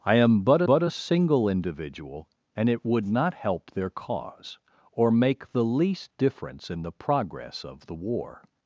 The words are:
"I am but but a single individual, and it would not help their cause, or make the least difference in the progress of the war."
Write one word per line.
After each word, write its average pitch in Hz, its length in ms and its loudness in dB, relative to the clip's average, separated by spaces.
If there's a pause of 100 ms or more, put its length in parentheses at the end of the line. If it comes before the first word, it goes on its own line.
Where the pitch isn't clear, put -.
"I 104 120 4
am 117 260 6
but 139 220 4
but 156 220 4
a 165 80 -2
single 160 560 2
individual, 78 800 -6 (260)
and 113 140 0
it 117 140 -2
would 113 240 0
not 131 260 0
help - 380 -4
their 92 180 -4
cause, - 680 -10 (320)
or 117 180 2
make 127 420 2
the 120 120 0
least 156 520 -2
difference - 540 -4
in 85 140 -6
the 85 80 -8
progress 85 720 -4
of 67 240 -16
the 87 80 -10
war." 85 480 -8 (220)